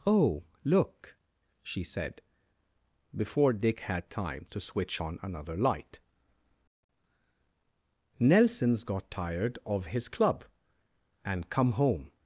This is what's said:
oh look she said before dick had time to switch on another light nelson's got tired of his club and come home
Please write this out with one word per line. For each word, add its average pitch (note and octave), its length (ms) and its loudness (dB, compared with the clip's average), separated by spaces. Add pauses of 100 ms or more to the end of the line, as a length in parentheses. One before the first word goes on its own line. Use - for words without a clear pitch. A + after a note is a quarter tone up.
oh E3 380 4 (200)
look - 520 0 (460)
she - 220 -6
said - 380 -6 (920)
before C3 380 2
dick A2+ 280 0
had F2 280 -4
time D#2+ 400 -6
to - 100 -8
switch - 400 -4
on E2 240 -6
another E2+ 360 -8
light B2 420 -2 (2250)
nelson's C3 680 4
got F#2+ 280 -6
tired F2+ 560 -4
of G2 220 -2
his A#2 200 -4
club - 380 0 (800)
and F#2 240 -4
come B2+ 240 0
home G2 380 0 (140)